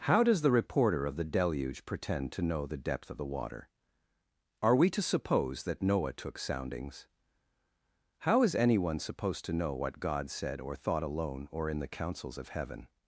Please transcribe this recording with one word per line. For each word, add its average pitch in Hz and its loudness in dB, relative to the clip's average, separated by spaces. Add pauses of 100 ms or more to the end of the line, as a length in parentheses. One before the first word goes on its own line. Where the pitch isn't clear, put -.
How 196 4
does 220 4
the 147 6
reporter 113 4
of 71 -2
the 80 -2
Deluge 78 0
pretend 73 -4
to - -4
know 82 0
the 69 -8
depth - -4
of 76 -10
the 76 -4
water? 60 -6 (960)
Are 117 6
we 170 6
to 196 -2
suppose 78 0
that 85 -2
Noah 92 2
took - -10
soundings? 65 -6 (1080)
How 226 4
is 196 2
anyone 101 4
supposed - -4
to 92 -2
know 82 0
what 67 -4
God 73 -2
said 67 -6
or 69 -6
thought 82 -2
alone 73 -4
or 80 -4
in 76 -2
the 71 -6
councils 73 -6
of - -12
Heaven? 64 -8 (200)